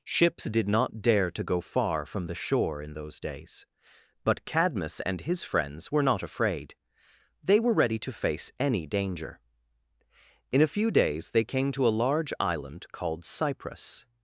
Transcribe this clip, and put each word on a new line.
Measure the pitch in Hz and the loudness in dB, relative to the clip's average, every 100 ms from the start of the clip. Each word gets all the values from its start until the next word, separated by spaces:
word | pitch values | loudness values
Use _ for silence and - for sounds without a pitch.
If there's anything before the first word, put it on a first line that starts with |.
Ships | - - 170 - | -4 2 2 2
did | - 110 101 | 0 0 2
not | 110 127 110 | 2 0 2
dare | 117 107 90 | 4 4 2
to | - | -2
go | 87 90 | 0 -2
far | - 131 104 78 73 | 0 0 0 0 -2
from | 104 85 | -6 -4
the | |
shore | 87 - 135 90 73 | -6 0 0 0 -2
in | 76 | -8
those | 76 76 - | -8 -10 -8
days. | 78 69 85 - - _ _ - _ _ | -8 -8 -12 -16 -16 _ _ -20 _ _
But | - 110 - | -2 -2 0
Cadmus | 156 175 123 78 - | 0 2 0 -4 -4
and | - 90 | -4 -4
his | 85 175 | -2 -4
friends | - 87 71 76 - | 0 0 0 -8 -2
were | 147 | 0
not | 139 104 | 2 0
afraid. | 87 - 110 80 71 - _ _ _ _ _ _ | -2 0 0 0 -8 -18 _ _ _ _ _ _
They | - 214 | 2 4
were | 233 | 4
ready | 180 120 113 | 4 2 0
to | - | -4
face | 117 87 78 - _ | -2 -2 0 -6 _
any | 139 107 73 | 0 0 0
danger. | 101 98 85 67 - _ _ _ _ _ _ _ _ _ _ _ | -2 0 -4 -6 -10 _ _ _ _ _ _ _ _ _ _ _
In | 135 | 4
a | 151 | 4
few | 202 220 | 4 2
days | 143 85 76 - | 4 4 0 0
they | 113 | 0
came | 110 131 139 | 2 0 0
to | 135 123 | 2 2
a | |
large | 110 123 151 156 - | 4 2 0 -2 -2
island | 95 82 67 78 - | -2 -2 -4 -12 -14
called | - 87 82 | -6 -4 -2
Cyprus. | 87 - 151 131 - 58 - - - _ | -4 -2 -2 -2 -8 -8 -10 -12 -16 _